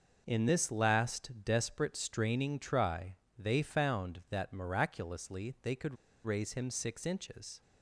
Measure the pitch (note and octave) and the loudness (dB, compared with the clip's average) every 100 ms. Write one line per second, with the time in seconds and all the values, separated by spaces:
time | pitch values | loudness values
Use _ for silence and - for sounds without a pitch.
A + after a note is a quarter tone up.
0 | _ _ - A2+ A2+ E3+ - A2 A2 A2 | _ _ -2 2 4 4 2 2 6 6
1 | B2 - - A#2 G2+ A2+ - - D3+ - | 2 -4 -10 -8 2 2 2 -2 -2 -2
2 | - - A2 B2 C#3 C#3+ - C3+ G2 E2 | -6 0 2 2 0 -2 0 2 4 0
3 | F#2 F#2 _ - G2+ C3 D3 D#3 C#3+ A2+ | -6 -12 _ -4 2 2 2 2 2 2
4 | F#2 E2+ - G2 F#2 F#2+ F2+ F#2+ D3+ - | -2 -6 -4 -4 -2 -4 -2 0 0 -2
5 | E2+ F2 - F#2+ A2 - A#2 C3 D#3 C3 | -6 -6 -8 -6 -6 -6 -6 -4 -6 -8
6 | _ _ A2+ G#2 G#2+ - B2+ - A2+ - | _ _ -2 0 0 -2 -4 -4 -6 -4
7 | E3 F#3+ - - - - _ _ | -4 -4 -6 -12 -14 -16 _ _